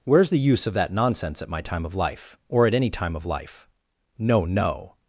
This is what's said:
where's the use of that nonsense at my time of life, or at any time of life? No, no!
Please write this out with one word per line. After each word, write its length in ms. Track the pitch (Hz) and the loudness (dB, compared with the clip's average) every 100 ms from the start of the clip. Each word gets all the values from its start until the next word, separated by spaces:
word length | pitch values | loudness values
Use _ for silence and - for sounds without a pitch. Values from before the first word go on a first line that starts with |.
where's 280 | - 151 190 | 4 4 4
the 80 | 160 | 2
use 280 | 139 123 113 | 4 2 0
of 80 | |
that 180 | 98 87 | -2 -2
nonsense 500 | 98 123 110 85 76 | 0 0 0 -4 -6
at 80 | - | -8
my 120 | 80 | -8
time 240 | - 85 82 | -6 -6 -6
of 100 | 95 | -4
life, 420 | 80 64 - - _ | -4 -4 -20 -20 _
or 180 | 120 117 | 2 2
at 80 | |
any 160 | 120 123 | 2 -2
time 260 | - 87 80 | -4 -6 -6
of 100 | 85 | -6
life? 420 | 73 71 - _ _ _ _ _ - | -6 -8 -20 _ _ _ _ _ -6
No, 280 | 113 113 85 | 2 2 2
no! 500 | 98 92 - - _ | -2 -2 -4 -12 _